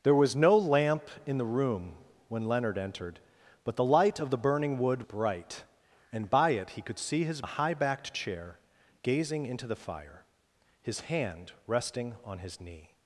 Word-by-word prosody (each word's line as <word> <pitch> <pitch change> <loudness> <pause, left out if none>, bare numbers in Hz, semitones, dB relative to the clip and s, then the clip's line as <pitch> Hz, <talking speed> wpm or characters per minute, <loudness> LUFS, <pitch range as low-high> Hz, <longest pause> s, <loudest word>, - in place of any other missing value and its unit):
There 145 +1 +7
was 140 -2 +5
no 170 +8 +8
lamp 150 -4 +4 0.2
in 140 -2 -2
the 125 - -1
room 115 - -1 0.3
when 115 -1 -5
Leonard 115 -4 0
entered, 95 -3 -7 0.4
but - - -5
the 125 - +2
light 155 +11 +5
of 150 -3 -4
the 135 - +2
burning 140 +1 +1
wood 125 -1 +1
bright, 105 -6 -4 0.5
and 110 -3 -6
by - - +6
it - - -2
he - - -11
could - - -9
see 155 +3 0
his 160 -3 -4
a - - -8
high 155 +3 -1
backed 140 -2 -2
chair 85 0 -7 0.4
gazing 150 +2 -1
into 125 0 -7
the 110 - -4
fire, - - -13 0.6
his - - -5
hand 105 - -4
resting 120 0 -3
on 95 -3 -10
his 90 -1 -12
knee. 85 -3 -17
125 Hz, 180 wpm, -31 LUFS, 105-145 Hz, 0.6 s, no